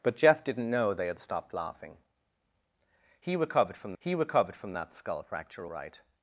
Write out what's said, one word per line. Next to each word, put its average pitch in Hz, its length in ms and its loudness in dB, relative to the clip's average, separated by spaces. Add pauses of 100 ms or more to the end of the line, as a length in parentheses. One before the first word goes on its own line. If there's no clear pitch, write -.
But 120 120 2
Jeff 156 280 6
didn't 117 260 -2
know 117 240 2
they 90 140 -2
had 87 120 -4
stopped - 340 -6
laughing. 80 440 -8 (1200)
He 180 160 -4
recovered 143 420 2
from 101 200 -10
he 180 160 -4
recovered 160 420 0
from 98 160 -10
that 85 220 -8
skull 78 280 -8
fracture, 87 440 -12
right. 80 340 -12 (220)